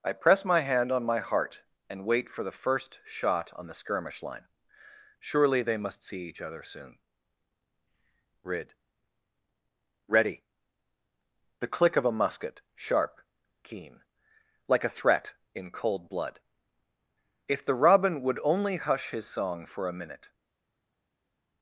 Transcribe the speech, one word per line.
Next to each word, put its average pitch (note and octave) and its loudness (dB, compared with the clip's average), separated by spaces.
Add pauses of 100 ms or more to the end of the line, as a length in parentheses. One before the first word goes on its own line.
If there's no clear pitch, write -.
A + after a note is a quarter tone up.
I - -2
press F#3+ 6
my F3+ 4
hand B2+ 2
on B2+ 2
my A#2 0
heart, - -2 (260)
and G2 -8
wait A#2+ 2
for - -6
the F#2+ -4
first - -4
shot F2+ -2
on F2 -10
the D#2+ -14
skirmish F2 -6
line. B1+ -10 (760)
Surely C#3 2
they A2+ 0
must G#2 -4
see F2+ -4
each E2 -12
other D#2+ -10
soon!" C2 -14 (1500)
rid F2 -4 (1300)
Ready!" G#2+ 2 (1160)
The B2 -4
click - 2
of B2+ 2
a A#2+ 4
musket, G2+ -2 (120)
sharp, - -2 (420)
keen; E2 -16 (680)
like B2+ 2
a A#2+ -2
threat - 0 (180)
in F2+ -10
cold F#2+ -2
blood! E2 -6 (1080)
If - -2
the C#3 2
robin E3+ 6
would B2+ 0
only F#3+ 0
hush - -2
his A2+ -2
song F2+ -4
for F#2+ -6
a F2 -4
minute E2 -12 (1300)